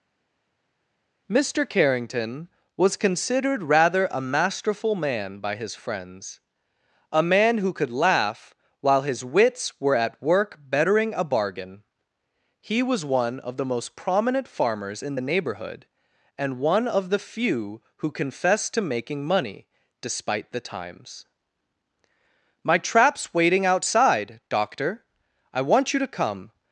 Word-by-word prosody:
Mister 285 +2 +1
Carrington 125 - 0 0.3
was 190 +2 +4
considered 250 +5 0
rather 170 +5 +5
a 130 - -4
masterful 195 - 0
man 115 - -4
by 105 +1 -4
his - - -8
friends, 90 +1 -10 0.7
a 155 0 +4
man 210 +6 +5
who 190 -3 -1
could 150 -5 -2
laugh 120 - +1 0.3
while 135 -1 +4
his 130 -3 -4
wits 235 - +2
were 140 0 +2
at 115 0 -1
work 185 +5 +1
bettering 205 +10 +2
a 180 - 0
bargain. 100 - -4 0.8
He 235 +4 0
was 255 -8 -1
one 130 -2 -1
of 125 0 -10
the 140 - -2
most 125 -2 -5
prominent 245 +8 0
farmers 105 -2 -3
in 145 -1 -6
the 130 - -4
neighborhood, 165 +9 -4 0.5
and 135 -2 -4
one 205 - +2
of 195 -4 -1
the 205 +1 +1
few 115 - -4 0.2
who 155 - -4
confessed 165 - 0
to 230 - +1
making 145 - -5
money 190 +5 -1 0.4
despite - - -4
the - - -6
times. - - -12 1.4
"My - - +5
trap's 280 +5 +3
waiting 170 +3 +4
outside, 185 - +3
doctor. 105 0 -3 0.5
I 130 - -1
want 225 - +3
you 275 - +1
to 270 - 0
come 100 - -5
155 Hz, 130 wpm, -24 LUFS, 125-205 Hz, 1.4 s, rather